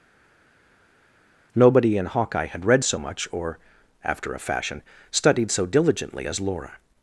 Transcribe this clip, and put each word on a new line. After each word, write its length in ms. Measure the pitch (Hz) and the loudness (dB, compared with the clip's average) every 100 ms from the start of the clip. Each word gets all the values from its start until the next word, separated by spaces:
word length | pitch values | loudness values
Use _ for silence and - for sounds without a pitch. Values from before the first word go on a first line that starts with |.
| _ _ _ _ _ _ _ _ _ _ _ _ _ _ _ | _ _ _ _ _ _ _ _ _ _ _ _ _ _ _
Nobody 420 | 113 123 127 117 104 | 6 8 8 4 0
in 80 | |
Hawkeye 400 | 90 - 117 82 | -2 -2 -2 -2
had 200 | 78 85 | -4 -4
read 200 | 95 131 | 2 2
so 160 | - 82 | 2 -4
much 320 | 71 - - | -6 -8 -8
or, 280 | 87 85 - _ _ _ _ | -6 -6 -8 _ _ _ _
after 300 | - 78 - | -6 -6 -6
a 60 | 64 | -8
fashion, 420 | - 64 - 73 - - - | -6 -6 -6 -12 -16 -20 -8
studied 400 | - 156 139 107 | 2 2 2 0
so 140 | - 92 | -2 0
diligently 640 | 135 165 107 - 67 65 | 2 2 0 -6 -8 -8
as 140 | - | -4
Laura. 320 | 98 90 64 - _ _ | -4 -6 -10 -18 _ _